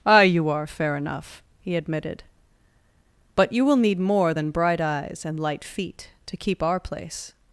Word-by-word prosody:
Aye, 215 -1 +10
you 170 -4 +4
are 150 0 -2
fair 155 -2 -2
enough," 145 +1 -8 0.2
he 180 -2 -5
admitted." 160 -1 -5 1.1
But 195 +2 +4
you 250 +3 +3
will 285 0 +5
need 210 -6 +3
more 185 -3 +3
than 155 -1 -2
bright 170 +1 +1
eyes 150 -1 -4
and 155 0 -6
light 150 -2 -3
feet 190 -4 -9
to 190 - -10
keep 190 -5 -3
our 175 +3 +1
place." - - -10
170 Hz, 175 wpm, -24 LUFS, 155-190 Hz, 1.1 s, Aye